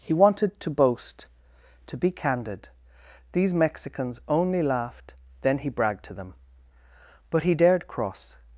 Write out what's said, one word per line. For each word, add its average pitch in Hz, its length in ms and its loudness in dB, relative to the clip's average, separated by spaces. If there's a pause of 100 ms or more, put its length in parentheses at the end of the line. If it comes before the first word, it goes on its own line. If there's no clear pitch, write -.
He - 120 -4
wanted 196 460 4
to - 100 -4
boast, 135 580 0 (600)
to - 80 -10
be 175 160 0
candid. 123 560 -6 (640)
These 185 220 0
Mexicans 147 720 -2
only 180 340 0
laughed 123 520 -4 (280)
then 135 180 2
he 143 100 -6
bragged 110 360 -2
to - 80 -14
them. 92 220 -12 (960)
But 160 120 0
he 175 120 2
dared 170 320 4
cross. - 520 -6 (180)